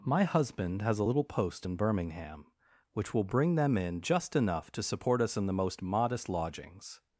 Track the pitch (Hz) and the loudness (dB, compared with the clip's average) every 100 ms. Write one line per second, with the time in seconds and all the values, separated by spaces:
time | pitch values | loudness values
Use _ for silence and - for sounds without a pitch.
0 | - 160 185 165 135 - 90 95 107 107 | 2 2 4 4 2 -2 -2 0 0 2
1 | 104 135 147 - 92 - 90 90 107 101 | 2 2 0 0 0 -2 -6 0 2 2
2 | 85 82 78 76 - _ _ _ _ 117 | -2 -6 -10 -12 -18 _ _ _ _ -6
3 | 107 117 98 123 165 165 143 107 90 87 | 0 0 2 2 2 2 2 2 0 -4
4 | - 175 - 151 107 82 - - 101 101 | 0 0 2 2 2 0 -4 -8 -6 -4
5 | - 123 113 - 98 95 92 - 92 101 | 0 2 2 0 0 0 -2 -2 -2 0
6 | 117 120 - 87 80 73 71 95 - - | 0 -2 -2 -2 -2 -6 -16 -18 -18 -20
7 | _ | _